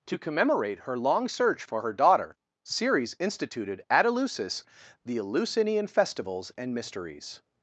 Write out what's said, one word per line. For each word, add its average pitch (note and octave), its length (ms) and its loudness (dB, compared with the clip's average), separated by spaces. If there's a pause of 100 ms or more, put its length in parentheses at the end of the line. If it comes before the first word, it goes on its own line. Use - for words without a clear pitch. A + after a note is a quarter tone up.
To F3+ 100 -4
commemorate D#3+ 600 0
her B2+ 180 -6
long D#3+ 300 2
search A#3 360 0
for A2 220 -4
her A2+ 100 -2
daughter, C3+ 440 4 (280)
Ceres F#3 540 0
instituted A#2 720 -4
at E3+ 160 6
Eleusis A#3+ 560 -2 (420)
the A#2 140 -2
Eleusinian G#3 720 0
Festivals F#2+ 680 0
and B2+ 160 -6
Mysteries. F2 680 -8 (220)